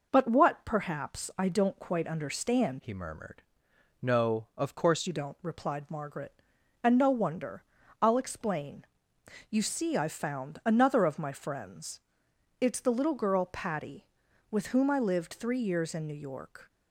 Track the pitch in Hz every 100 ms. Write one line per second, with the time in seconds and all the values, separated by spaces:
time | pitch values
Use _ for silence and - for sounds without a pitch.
0 | _ 269 254 240 330 - - 208 - 151
1 | 135 - - - 190 175 196 - - 170
2 | 160 160 147 - - 247 185 131 - 95
3 | 85 80 - - _ _ _ _ _ _
4 | 123 120 117 113 110 - 139 - 175 160
5 | - 147 143 - 170 - 165 147 143 156
6 | 147 151 135 _ _ _ _ _ 240 247
7 | 269 254 180 170 123 92 _ _ - -
8 | 220 240 262 - 220 165 143 - - _
9 | _ _ - - - 214 202 - 330 247
10 | 156 - 160 139 139 151 226 226 262 262
11 | 170 143 147 135 - 139 95 98 - -
12 | _ _ _ _ _ _ 254 - 262 233
13 | 302 254 202 190 180 - 180 151 127 -
14 | _ _ _ _ _ 208 - 254 277 277
15 | 220 180 170 - 233 254 214 175 160 165
16 | 156 147 143 131 76 - - _ _